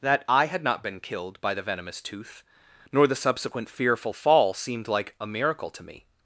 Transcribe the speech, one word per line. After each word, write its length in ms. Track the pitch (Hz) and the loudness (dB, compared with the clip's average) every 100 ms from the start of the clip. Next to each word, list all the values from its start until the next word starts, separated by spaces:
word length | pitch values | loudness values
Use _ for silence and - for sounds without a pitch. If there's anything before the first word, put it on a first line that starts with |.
That 240 | 135 139 - | 2 2 4
I 200 | 131 151 | 4 4
had 160 | 185 | 0
not 180 | 143 110 | -2 -2
been 180 | 107 95 | -4 -10
killed 400 | - 101 90 95 | -8 -6 -6 -4
by 120 | 101 | -4
the 80 | 98 | -2
venomous 400 | 98 92 90 - | -4 -6 -8 -12
tooth, 420 | - 101 - - _ _ _ - - | -12 -12 -14 -18 _ _ _ -20 -2
nor 140 | 135 | 4
the 100 | 143 | 4
subsequent 540 | 131 135 127 123 123 113 | 4 0 0 -4 -6 -8
fearful 440 | - 123 117 113 | 0 2 2 -2
fall, 420 | - 147 156 98 | -2 4 6 6
seemed 320 | - - 117 110 | 0 -6 -6 0
like 280 | 104 104 _ | 0 -2 _
a 60 | 104 | -8
miracle 420 | 107 147 156 82 | -2 -2 -2 -10
to 140 | - | -12
me. 220 | 82 - _ _ | -18 -18 _ _